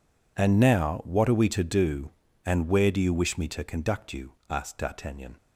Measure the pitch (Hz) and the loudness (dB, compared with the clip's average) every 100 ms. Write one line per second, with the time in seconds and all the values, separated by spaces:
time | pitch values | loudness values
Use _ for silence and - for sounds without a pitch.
0 | _ _ _ - 98 101 127 107 76 - | _ _ _ 0 2 6 6 4 0 -4
1 | - 92 117 113 110 98 85 101 85 71 | -2 0 2 2 2 0 0 2 0 -2
2 | 69 _ _ _ 90 90 80 98 101 95 | -10 _ _ _ -2 0 2 4 4 2
3 | 92 85 87 - 78 - 76 82 78 101 | 0 0 -2 -2 -6 -6 -8 -4 -4 -4
4 | - 67 65 _ _ 73 - - 69 - | -8 -14 -14 _ _ -8 -8 -8 -8 -8
5 | 78 67 65 - _ | -12 -12 -16 -18 _